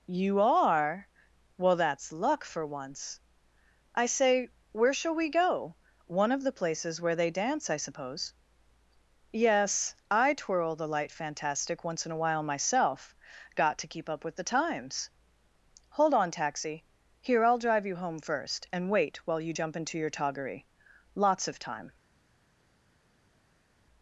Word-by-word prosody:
You 190 +2 +1
are? 200 - +4 0.5
Well, 180 0 +5
that's 150 -5 0
luck 245 - 0
for 165 -2 -6
once! 140 - -9 0.7
I 235 +1 +2
say, 255 -1 +4 0.2
where 240 +6 +4
shall 330 +4 0
we 325 0 0
go? 335 - +2 0.3
One 200 +6 +2
of 270 +1 +1
the 270 0 0
places 165 -4 -3
where 170 -1 +1
they 170 0 +2
dance, 230 - -2
I 155 - +1
suppose? 140 +1 -6 1.0
Yes, 210 -3 +3 0.2
I 240 +8 +5
twirl 175 - -1
the 160 0 -5
light 150 -1 -2
fantastic 150 +1 -4
once 165 -1 -4
in - - -7
a 160 - -5
while 160 -1 +1
myself. 150 - +1 0.4
Got 150 - +2
to 170 - -6
keep 165 -1 -11
up 155 0 -6
with 165 -1 -8
the 185 - -4
times! 280 +9 -1 0.8
Hold 300 -1 +4
on, 180 - +3
taxi! 155 0 -4 0.4
Here 235 -3 +3
I'll 240 +1 +6
drive 225 -3 +2
you 190 -3 -5
home 175 -3 -6
first, 155 - -4
and 180 +1 -3
wait 205 -8 +2
while 160 -2 -1
you 165 +1 -5
jump 160 -1 -4
into 165 0 -5
your 155 -1 -2
toggery. 140 -2 -4 0.5
Lots 195 -2 +2
of - - -9
time." - - -10
175 Hz, 150 wpm, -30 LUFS, 155-230 Hz, 1.0 s, I'll